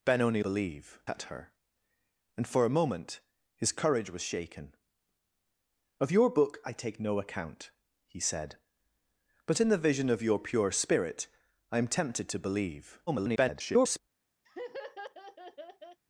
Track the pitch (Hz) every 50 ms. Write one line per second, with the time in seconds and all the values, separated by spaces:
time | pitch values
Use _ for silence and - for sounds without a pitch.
0 | _ 131 127 123 120 117 113 107 104 98 98 104 101 90 76 71 - - - -
1 | _ - - - - - - 65 - _ _ _ _ _ _ _ _ _ _ _
2 | _ _ _ _ _ _ _ - 120 - - 131 120 113 131 160 170 139 98 82
3 | - - - - _ _ _ _ _ _ _ _ 110 - - - - 156 139 117
4 | 104 92 87 87 - - - 90 85 - - - 73 71 _ _ _ _ _ _
5 | _ _ _ _ _ _ _ _ _ _ _ _ _ _ _ _ _ _ _ _
6 | 139 131 170 208 247 240 - 151 143 139 - - - 135 117 - - 117 101 -
7 | 110 104 104 101 98 - - 101 85 80 - _ - - _ _ _ _ _ _
8 | _ _ - 90 - - - 80 76 71 - _ _ _ _ _ _ _ _ _
9 | _ _ _ _ _ _ _ _ _ - 160 - 226 226 214 170 151 156 135 131
10 | 135 127 117 104 113 110 107 98 - - - 113 104 95 90 - - - 180 123
11 | 90 82 - - - _ _ _ _ _ _ _ _ _ 113 117 120 117 - -
12 | 170 127 117 - 98 - - 98 85 98 98 104 101 90 76 71 - - - _
13 | _ - - 104 98 117 113 110 131 131 - - - - 202 233 262 - - -
14 | _ _ _ _ _ _ _ _ _ _ _ 359 494 - - 539 415 554 539 392
15 | 403 440 _ 359 392 403 392 - 359 349 _ - 320 339 392 _ 302 339 359 _
16 | _